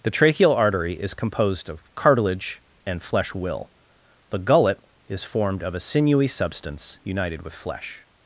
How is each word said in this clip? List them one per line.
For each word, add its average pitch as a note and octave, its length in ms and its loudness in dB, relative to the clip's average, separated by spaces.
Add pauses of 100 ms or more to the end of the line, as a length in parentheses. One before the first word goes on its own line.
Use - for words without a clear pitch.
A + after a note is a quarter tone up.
The G#2+ 80 0
tracheal D#3 440 4
artery F#2 440 2
is G2 140 -4
composed G2+ 560 -2
of - 260 -16
cartilage G#2 640 2 (240)
and F2 180 -6
flesh, - 320 -2
will F2+ 340 -6 (600)
the G2+ 80 -4
gullet G#2 400 4 (280)
is G2 180 -6
formed G2 360 -2
of F2 140 -6
a F2+ 40 -4
sinewy D3 480 2
substance D#2+ 760 -6
united F2+ 380 -4
with E2 120 -12
flesh. - 520 -12 (200)